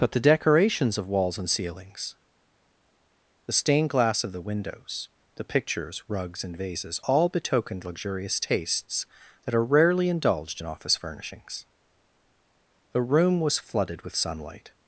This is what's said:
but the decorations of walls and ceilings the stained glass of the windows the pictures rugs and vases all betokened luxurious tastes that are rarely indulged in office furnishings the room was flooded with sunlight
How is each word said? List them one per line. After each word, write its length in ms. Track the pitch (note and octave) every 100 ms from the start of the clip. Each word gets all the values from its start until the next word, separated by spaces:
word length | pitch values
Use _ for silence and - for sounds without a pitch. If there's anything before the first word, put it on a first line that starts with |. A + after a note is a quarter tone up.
but 120 | B2
the 140 | B2 C3
decorations 680 | D#3 D#3 D3+ G#3+ - B2 G#2
of 100 | F#2
walls 300 | G2 F2+ F2
and 100 | F2+
ceilings 680 | - F2+ E2 F#2+ - - - _ _ _ _ _ _ _ _ _ _ _ _ -
the 80 |
stained 340 | - - C#3+ D#3
glass 380 | C3+ A2+ G#2+ G#2
of 80 |
the 80 | F#2
windows 680 | F2 G#2 F#2+ - - - - _ _ -
the 100 | -
pictures 580 | C#3 - - D#2 - -
rugs 340 | G2+ F2+ F2
and 140 | F2+ E2+
vases 420 | F#2+ E2+ F2 E2 -
all 220 | C#3 F3
betokened 560 | F3 - C3 - F#2+
luxurious 560 | F2+ E2+ G2+ F#2+ F#2+ -
tastes 640 | - A2+ E2 - - - - - - _
that 100 | -
are 120 | A#2
rarely 440 | A#2 D3 E3 F3+ F3+
indulged 540 | E3+ C3+ E2 D#2 -
in 60 | D#2+
office 300 | D#2 - -
furnishings 680 | D#2+ D2 - - - - - _ _ _ _ _ _ _ _ _ _ _ _
the 80 | B2
room 400 | B2 D3 F3+ F3+
was 160 | D#3 -
flooded 460 | - A2+ F2+ E2+
with 120 | -
sunlight 580 | - E2+ D#2+ D2+ D#2+ - _